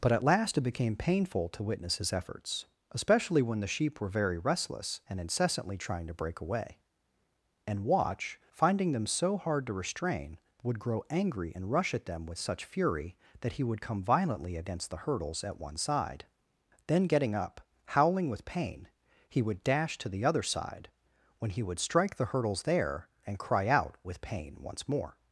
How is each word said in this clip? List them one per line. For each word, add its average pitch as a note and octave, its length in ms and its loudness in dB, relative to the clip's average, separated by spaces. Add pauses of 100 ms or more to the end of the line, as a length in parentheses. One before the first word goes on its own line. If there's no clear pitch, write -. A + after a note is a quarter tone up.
But A#2 100 4
at A#2 120 4
last G3 340 4
it D3 60 4
became A#2+ 340 0
painful F3 540 2
to - 120 -8
witness G2+ 360 -2
his G2+ 140 -2
efforts, - 520 -6 (260)
especially F#3 520 4
when A2+ 180 0
the G2+ 60 0
sheep D3+ 340 -2
were G#2 80 -2
very F#2+ 300 2
restless, - 720 -2
and F#2+ 120 -4
incessantly G2 560 -2
trying E2+ 300 -4
to D#2+ 80 -8
break E2 260 -4
away; G2+ 380 -4 (880)
and G2+ 180 -2
Watch A2+ 560 0 (100)
finding F#3 420 4
them A2+ 140 0
so F#3+ 300 0
hard D3 300 0
to A#2 80 -2
restrain F#2 640 -4 (240)
would A#2+ 160 -2
grow A2 320 -2
angry C3+ 420 0
and F#2 200 -6
rush F3 240 0
at A2 100 -4
them E2 220 -6
with E2+ 100 -10
such - 280 -4
fury G#2 520 -2 (220)
that A#2+ 140 -2
he C#3 100 -4
would A2+ 180 -2
come G2+ 220 -4
violently G#2+ 520 2
against F2 360 -6
the E2+ 120 -8
hurdles F#2+ 400 -4
at G2+ 160 -8
one D2+ 180 -10
side, C3 480 -2 (600)
then F3+ 220 4
getting C#3+ 260 4
up, F#2+ 320 -4 (200)
howling E3+ 440 4
with - 160 -4
pain, G2+ 420 -6 (400)
he C3 140 2
would G#2 220 -2
dash D3 340 2
to - 120 -6
the G2+ 140 -2
other C#3+ 200 4
side, - 460 -4 (500)
when A2+ 120 0
he A2+ 120 -2
would F2+ 160 -2
strike - 380 2
the B2 80 2
hurdles A2+ 380 0
there F2+ 440 0 (180)
and G2+ 140 -4
cry G2+ 280 2
out B2+ 360 4
with F2+ 180 -8
pain D#2 380 -8
once - 280 -10
more. C3+ 300 -2 (140)